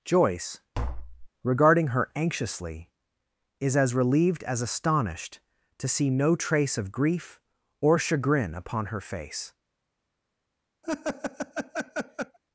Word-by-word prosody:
Joyce, 105 - +2 0.8
regarding 155 +6 +6
her 125 -1 0
anxiously, 95 - -4 0.7
is 135 0 +1
as 135 -3 +4
relieved 150 +7 +3
as 125 -1 -2
astonished 120 - -1 0.4
to - - -5
see 140 +1 +2
no 140 +5 +4
trace 150 -4 +1
of 100 -5 -5
grief 155 - -1 0.4
or 155 +3 +6
chagrin 140 - +1
upon 105 +4 -5
her - - -6
face. - - -8
135 Hz, 95 wpm, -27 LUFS, 115-155 Hz, 0.8 s, regarding